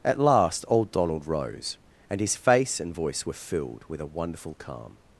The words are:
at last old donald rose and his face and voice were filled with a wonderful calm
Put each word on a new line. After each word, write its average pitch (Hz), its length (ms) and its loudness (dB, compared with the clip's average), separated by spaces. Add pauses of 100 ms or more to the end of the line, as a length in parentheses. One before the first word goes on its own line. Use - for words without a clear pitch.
at 127 160 2
last 123 480 4
old 113 240 2
donald 80 360 0
rose 71 500 -4 (320)
and 101 100 -4
his 101 160 0
face 127 440 4
and 82 160 -6
voice 80 320 -4
were 82 80 -6
filled 64 540 -6
with 78 120 -8
a 76 60 -6
wonderful 80 500 -6
calm 57 460 -14 (200)